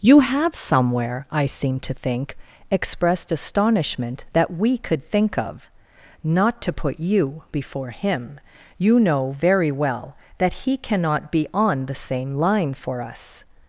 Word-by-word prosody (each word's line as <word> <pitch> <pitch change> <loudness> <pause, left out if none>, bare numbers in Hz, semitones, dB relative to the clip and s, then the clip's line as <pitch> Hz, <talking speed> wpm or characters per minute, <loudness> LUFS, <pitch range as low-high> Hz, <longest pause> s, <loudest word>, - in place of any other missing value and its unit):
You 280 +7 +11
have 285 +5 +1
somewhere, 125 0 +1
I 150 -2 +1
seem 135 -1 +1
to 130 - -5
think, 130 +1 -5 0.4
expressed 180 -2 +2
astonishment 160 - 0
that 165 +2 +3
we 225 +8 +1
could 160 - -3
think 210 -2 +1
of, - - -5 0.5
not 195 +9 +2
to 175 - -2
put 150 -2 -5
you 160 -5 0
before 135 -3 -6
him, 145 - -4 0.4
you 220 +6 +5
know 140 - +2
very 175 -1 +3
well 135 -2 -3 0.2
that 185 -1 +1
he 265 0 0
cannot 165 -11 -1
be 155 -3 +1
on 195 -11 +1
the 135 - -6
same 130 +1 -2
line 170 -2 +1
for 125 -2 -6
us. 115 - -4
160 Hz, 150 wpm, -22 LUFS, 135-200 Hz, 0.5 s, You